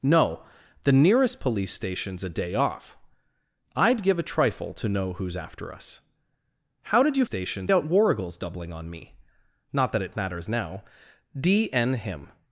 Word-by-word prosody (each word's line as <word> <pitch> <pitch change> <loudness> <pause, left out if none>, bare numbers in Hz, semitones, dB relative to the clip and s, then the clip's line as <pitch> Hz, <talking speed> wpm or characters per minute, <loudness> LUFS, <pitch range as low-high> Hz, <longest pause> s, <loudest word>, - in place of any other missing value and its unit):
'No; 160 +4 +3 0.4
the 140 - +4
nearest 205 - +5
police 105 -7 0
station's 95 0 -4
a 95 - -4
day 85 +1 -4
off. - - -2 0.8
I'd 235 -2 +4
give 190 -2 +3
a - - 0
trifle - - 0
to 110 - -3
know 95 -2 -2
who's 90 0 -6
after 80 -3 -10
us. - - -8 0.8
How 235 +4 +5
did 295 0 +2
you 260 - +4
station's 95 - -2
out - - +4
Warrigal's 120 - +2
doubling 85 -1 -8
on 80 +1 -10
me? 85 -1 -15 0.5
not - - +1
that - - 0
it - - -7
matters 90 -2 -4
now; 110 -3 -4 0.5
d 195 +9 +3
n 125 0 +2
him!' 95 - -7
105 Hz, 165 wpm, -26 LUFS, -, 0.8 s, nearest